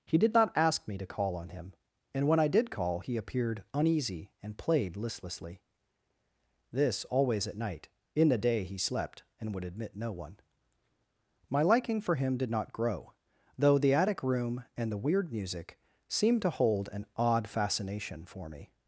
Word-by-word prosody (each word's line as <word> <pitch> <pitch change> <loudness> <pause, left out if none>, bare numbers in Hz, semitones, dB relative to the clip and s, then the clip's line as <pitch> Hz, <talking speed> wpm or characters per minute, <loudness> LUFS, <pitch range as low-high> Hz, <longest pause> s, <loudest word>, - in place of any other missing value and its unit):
He 160 - +3
did 225 +5 +4
not 225 -1 +5
ask 160 0 +3
me 105 -2 -5
to 95 - -7
call 95 0 -3
on 85 0 -8
him, 90 +1 -12 0.4
and 140 +1 +1
when 160 +1 +5
I 155 - +5
did 225 +9 +3
call 90 -3 -2
he 120 +6 -4
appeared 115 -1 -3
uneasy 140 - 0
and 105 0 -10
played 120 - 0
listlessly. 90 -5 -7 1.1
This 130 -4 +1
always 125 -6 +1
at 105 - -8
night, 105 -8 -6 0.3
in 160 +1 +6
the 130 - +4
day 115 -1 +1
he 95 +1 -9
slept 95 - -2 0.2
and 110 -1 -5
would 95 -2 -6
admit 100 +5 -8
no 115 +2 -5
one. 90 -4 -11 1.1
My 140 +3 +2
liking 225 +3 +4
for 175 -4 +1
him 130 -2 0
did 130 -2 -2
not 110 -2 -2
grow, 115 -5 -3 0.4
though 145 0 +6
the 140 -1 +4
attic 185 +5 +2
room 125 -1 -1
and 115 -2 -2
the 105 - -3
weird 170 - 0
music 95 -6 -6 0.3
seemed 230 +2 +3
to 185 - +2
hold 105 - +1
an 100 +1 -7
odd 115 -1 +2
fascination 100 -5 -2
for 95 -3 -12
me. 75 -2 -15
115 Hz, 180 wpm, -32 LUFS, 100-145 Hz, 1.1 s, in